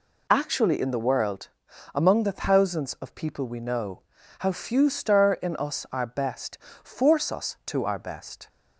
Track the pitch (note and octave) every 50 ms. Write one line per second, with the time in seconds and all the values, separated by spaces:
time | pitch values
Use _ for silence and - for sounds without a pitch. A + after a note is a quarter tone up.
0 | _ _ _ _ _ _ G3+ C4 D4+ - - - A#3+ F#3 D3+ - - C3+ B2 A#2
1 | A2+ B2 C3+ C3 A2 G#2 G2+ G2 - _ _ _ _ _ - - - - _ C#3+
2 | D#3+ F3+ G3+ A3+ A3 G3+ F#3+ - - F#3+ G3 G3 G3 F3+ F3 E3 C#3+ - - _
3 | - - _ - - D#3 D3 - C3+ A#2 A#2+ A#2+ A#2 A#2+ B2 A#2+ A2 G2 F#2 -
4 | _ _ _ _ _ - - _ - F#3+ F3+ - - - A3+ C4 C#4+ D4 - -
5 | - - G#3 G3+ G3+ G3+ F#3+ - - F3+ E3+ - D3 D3 - - - - - C3
6 | B2 A2+ _ C3+ C#3 C3 A#2 - - - - _ - - - - _ - - -
7 | B3+ D4 D#4+ D4 - - - - - - - _ _ - - C3+ G#2 G2+ G#2 F#2+
8 | - F#2 D#2+ D#2 - - - _ - _ _ _ _ _ _